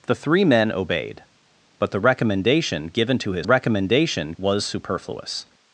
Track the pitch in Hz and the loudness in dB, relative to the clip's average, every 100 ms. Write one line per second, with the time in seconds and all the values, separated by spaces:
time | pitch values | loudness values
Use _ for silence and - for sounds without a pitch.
0 | - 123 143 175 190 117 107 92 85 85 | -2 -2 2 4 6 4 4 -2 -2 -2
1 | 55 - - _ _ _ _ _ 101 104 | -4 -12 -20 _ _ _ _ _ -4 2
2 | 117 131 117 98 98 156 - 80 80 113 | 2 2 0 2 2 2 0 -6 -4 -2
3 | 113 127 107 90 85 127 135 104 95 123 | 0 -2 -2 -4 2 2 2 0 2 2
4 | 165 - 76 82 95 101 - 95 - 90 | 2 -2 -6 -4 0 0 -2 -8 -6 -6
5 | - - - - - _ _ | -6 -12 -10 -12 -14 _ _